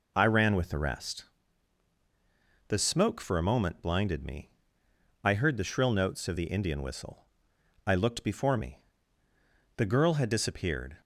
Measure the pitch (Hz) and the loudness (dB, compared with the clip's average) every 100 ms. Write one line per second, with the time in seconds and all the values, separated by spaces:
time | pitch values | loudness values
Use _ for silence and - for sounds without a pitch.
0 | _ 98 107 110 107 98 82 73 71 60 | _ 4 6 6 6 4 0 -2 -2 -4
1 | - - - _ _ _ _ _ _ _ | -8 -12 -14 _ _ _ _ _ _ _
2 | _ _ _ _ _ _ _ 104 - 160 | _ _ _ _ _ _ _ -2 0 2
3 | 226 226 - 87 87 123 90 - 87 87 | 0 0 -2 0 2 2 0 -4 -2 0
4 | 101 73 69 71 - _ _ _ _ _ | 0 -4 -6 -12 -14 _ _ _ _ _
5 | _ _ 101 101 151 117 - - 127 101 | _ _ 0 2 0 0 -4 0 2 2
6 | 95 - - 90 85 92 92 71 67 - | 0 -2 -6 -4 -2 -2 -2 -4 -6 -10
7 | - - _ _ _ _ _ _ - 95 | -14 -16 _ _ _ _ _ _ 0 2
8 | 117 117 110 - 135 123 64 - _ _ | 2 -2 -6 -2 -2 -2 -4 -14 _ _
9 | _ _ _ _ _ _ _ - 107 123 | _ _ _ _ _ _ _ -4 0 4
10 | 165 151 120 110 - - 92 69 64 - | 4 2 0 0 -2 -4 -4 -2 -6 -14